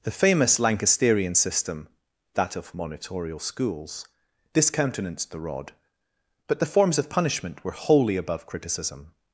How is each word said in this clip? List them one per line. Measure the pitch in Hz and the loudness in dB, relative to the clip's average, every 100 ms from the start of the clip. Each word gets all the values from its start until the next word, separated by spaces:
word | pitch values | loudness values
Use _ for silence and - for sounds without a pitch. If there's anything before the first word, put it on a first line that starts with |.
The | - | -8
famous | - 196 180 127 - | 2 4 6 4 4
Lancasterian | 117 104 101 - 123 107 90 | 2 2 2 4 4 4 2
system | 87 92 - - 78 76 _ _ _ _ | 0 0 -2 -4 -8 -12 _ _ _ _
that | - 90 | -2 -2
of | 90 - | -4 -10
monitorial | 90 82 76 - 92 82 78 | -8 -8 -8 -8 -6 -6 -6
schools | - - 127 78 80 - - _ _ _ _ | -10 -4 -4 -4 -10 -14 -16 _ _ _ _
discountenanced | 156 - - 139 - 95 82 - | 0 2 0 -2 -2 -6 -8 -10
the | 82 | -8
rod, | 82 67 69 _ _ _ _ _ _ _ - | -8 -8 -10 _ _ _ _ _ _ _ -4
but | 147 | -2
the | 160 | 2
forms | 202 196 151 | 4 4 2
of | 139 | 0
punishment | - 165 - 90 73 92 | 0 0 -2 -8 -8 -10
were | |
wholly | - - 151 113 92 | -6 4 6 6 0
above | 85 82 - | -2 -6 -6
criticism. | 87 - - 80 69 78 _ _ | -10 -8 -6 -6 -10 -18 _ _